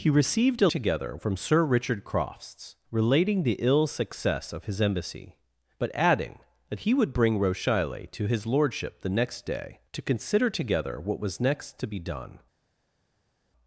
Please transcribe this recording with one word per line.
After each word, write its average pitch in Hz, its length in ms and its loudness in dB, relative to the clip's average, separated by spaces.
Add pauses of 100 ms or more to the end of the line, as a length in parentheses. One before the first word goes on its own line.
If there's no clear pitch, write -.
He 165 80 4
received 220 540 4
a 185 60 6
together 80 500 0
from 98 220 -2
Sir 160 280 2
Richard 120 400 2
Crofts, - 720 -6 (160)
relating 151 540 2
the 117 140 2
ill 143 280 4
success - 680 -4
of 80 120 -8
his 98 140 -4
embassy; 95 600 -2 (400)
but 123 160 -2
adding, 143 440 0 (300)
that 104 120 -6
he 220 120 2
would 214 220 2
bring 113 240 4
Rochely 92 720 0
to 104 160 -4
his 110 180 -2
Lordship 131 560 -2
the 95 80 -4
next 113 380 -2
day, 50 320 -8 (120)
to - 120 -10
consider 208 480 0
together 78 500 -2
what 95 180 -2
was 101 220 -4
next 139 380 -2
to 123 80 -6
be 104 120 -8
done. 69 420 -8 (1300)